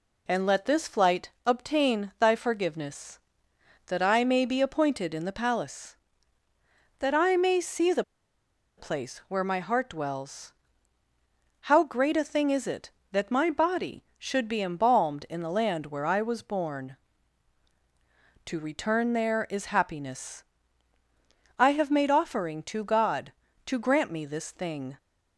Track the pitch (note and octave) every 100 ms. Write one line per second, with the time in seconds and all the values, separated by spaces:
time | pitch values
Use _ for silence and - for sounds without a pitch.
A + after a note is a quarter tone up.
0 | _ _ - F#3 F#3+ G3 - D#4 - -
1 | F#3 F3+ - _ - B3 - D4+ C#4 A3
2 | G3+ _ A3 A3+ A#3+ A3 F3 D3+ C#3+ -
3 | - - _ _ _ _ _ _ - F3+
4 | F#3 A3+ B3 B3+ B3+ C4 C4+ - D4+ -
5 | E3+ D#3+ F3 G3 A#3+ A#3 C#3 - - _
6 | _ _ _ _ _ _ _ _ _ _
7 | C4+ D4 F4+ F4+ F#4 F#4 E4 - E4+ D4
8 | - _ _ _ _ _ _ _ - D#3
9 | B2+ - _ F#3+ F#3+ F#3 F3 A#3+ B3+ D#3+
10 | C#3+ C3+ C#3 - - _ _ _ _ _
11 | _ _ _ _ _ _ - D4+ D4+ A#3
12 | C#4 D#4+ D4 D4 D4 C#4 G3+ B2 - _
13 | _ G3 G3 B3+ E4 D4 E4 F4+ E3 -
14 | _ _ - C4 A3 A3 F#3+ E3+ A#3 A#3+
15 | D#3+ D3 - E3+ E3 G3 A3+ E3 D3 D3
16 | D3+ G3 A3 A3+ - G3 D#3+ C#3 C3 C3+
17 | _ _ _ _ _ _ _ _ _ _
18 | _ _ _ _ - E3+ D#3 D3+ A3 A3
19 | A#3 A#3 A3+ A3 - G3+ - G#3 F3 D#3
20 | C#3 C3 - - _ _ _ _ _ _
21 | _ _ _ _ _ - C4 D4 C#4+ D4
22 | C#4 C#4+ E4+ A#3 E3+ D#3 - G#3+ G#3 A3
23 | G#3+ C#3+ C3 _ _ _ - B3+ A#3 C#4+
24 | C#4+ D#3+ D3 D3+ - - F3 D3 C3 C#3
25 | _ _ _